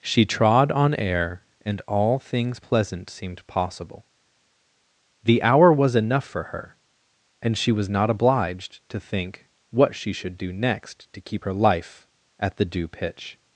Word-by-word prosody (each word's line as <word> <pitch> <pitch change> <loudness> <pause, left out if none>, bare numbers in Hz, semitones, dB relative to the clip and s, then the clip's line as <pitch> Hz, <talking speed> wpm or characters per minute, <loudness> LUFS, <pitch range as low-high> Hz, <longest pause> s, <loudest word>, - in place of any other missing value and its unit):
She 115 - +3
trod 115 +6 +4
on 145 +1 +2
air, 90 -5 -2 0.2
and 105 -2 -5
all 105 +5 +2
things 125 -2 -4
pleasant 100 -6 -2
seemed 90 -2 -12
possible. 90 0 -6 1.2
The 115 +1 +4
hour 145 +9 +8
was 140 -4 +2
enough 120 +5 +2
for - - -7
her, - - -12 0.6
and 115 -2 -1
she 120 +2 +2
was 105 -2 -2
not 100 +2 +1
obliged 110 -5 0
to - - -7
think 95 -1 -8 0.2
what - - +4
she - - -6
should 90 -1 -9
do 90 -1 -8
next 110 +2 -4
to - - -15
keep 105 - -9
her 95 - -4
life 100 -4 0 0.3
at - - -4
the 105 - +1
due 85 -2 -6
pitch. - - -10
105 Hz, 160 wpm, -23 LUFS, 95-120 Hz, 1.2 s, hour